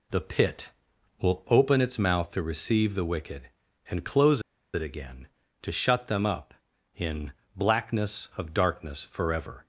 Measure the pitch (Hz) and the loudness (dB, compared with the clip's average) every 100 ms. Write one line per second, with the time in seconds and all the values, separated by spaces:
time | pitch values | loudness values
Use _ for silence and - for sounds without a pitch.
0 | _ 92 - - 92 - - _ _ _ | _ -4 -2 0 0 0 -18 _ _ _
1 | _ _ 92 92 - 120 131 135 127 - | _ _ 0 0 4 4 6 4 2 2
2 | 95 90 85 - 82 80 - 110 107 98 | 2 2 0 -4 -4 -2 0 2 2 0
3 | 85 82 - 71 - _ _ _ - 90 | -2 -4 -4 -14 -14 _ _ _ -8 -6
4 | - 139 147 135 - _ _ 87 78 71 | 0 4 4 4 -2 _ _ -6 -6 -8
5 | 67 65 67 _ _ _ - - - 123 | -12 -14 -18 _ _ _ -6 -2 2 0
6 | - 101 104 80 - - _ _ _ - | 0 0 0 -2 -8 -20 _ _ _ -6
7 | 85 76 73 - _ 92 98 113 - 110 | -4 -4 -8 -12 _ -2 2 2 0 -2
8 | 104 - - - 82 80 92 - 76 71 | -2 -4 -8 -10 -4 2 0 0 -10 -10
9 | - - 85 80 69 64 | -12 -4 -2 -2 -6 -16